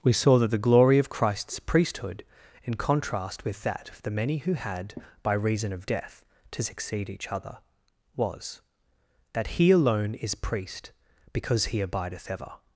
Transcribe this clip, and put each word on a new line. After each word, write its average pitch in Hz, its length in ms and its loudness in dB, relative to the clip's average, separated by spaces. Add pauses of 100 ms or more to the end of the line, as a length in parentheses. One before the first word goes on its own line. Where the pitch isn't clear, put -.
We 123 100 6
saw 131 260 6
that 113 100 4
the 107 160 0
glory 123 320 8
of 139 120 2
Christ's - 500 -4
priesthood, - 640 0 (400)
in 120 100 -4
contrast 113 720 -2
with 104 160 -6
that - 300 -6
of - 100 -20
the - 80 -6
many 117 300 -2
who 180 140 -2
had, 98 420 -6 (260)
by 107 120 0
reason 107 380 0
of 92 140 -8
death, - 400 -6 (260)
to - 120 -4
succeed - 440 -6
each 98 200 -10
other, - 320 -8 (560)
was, - 460 -4 (720)
that - 260 -4
He 170 120 6
alone 110 420 4
is - 220 -6
Priest, - 560 -8 (420)
because 113 340 0
He 110 140 -2
abideth 90 480 -6
ever. - 280 -8 (180)